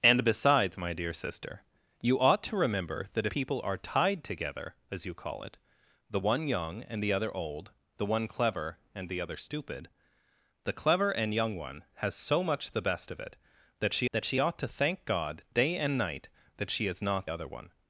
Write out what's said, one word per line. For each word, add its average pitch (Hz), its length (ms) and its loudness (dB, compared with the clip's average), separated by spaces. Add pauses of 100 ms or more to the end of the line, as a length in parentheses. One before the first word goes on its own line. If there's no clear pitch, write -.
And 120 200 8
besides, 113 540 4
my 87 160 -2
dear 85 200 -2
sister, - 500 -8 (380)
you 123 180 4
ought 147 240 6
to - 140 -4
remember 101 560 0
that 107 140 0
people - 360 -2
are 98 140 -2
tied 170 460 0
together, - 520 -6 (160)
as 95 140 -8
you 87 100 -6
call 52 280 -8
it, - 140 -12 (520)
the 101 100 0
one 120 300 2
young 90 360 -2
and 107 200 -4
the 101 100 2
other 104 180 0
old, 80 400 -6 (260)
the 104 80 0
one 110 200 2
clever 90 520 -2 (180)
and 92 140 -8
the 90 120 -2
other 82 140 -4
stupid, 92 520 -8 (760)
the 101 100 -2
clever 185 380 2
and 107 220 0
young 110 220 0
one 73 280 -10 (120)
has 101 200 -2
so 160 260 0
much 165 300 -2
the 107 100 0
best 90 300 -2
of - 80 -10
it, - 180 -12 (400)
that 104 160 0
she 120 160 2
that 110 140 -2
she 127 160 0
ought 156 180 0
to - 100 -4
thank - 380 -2
God 78 380 -2 (100)
day 143 220 4
and 143 220 0
night 85 320 -2 (280)
that - 140 -4
she 107 160 0
is 92 140 -2
not 98 260 0
other 82 200 -4
one." 64 220 -12 (200)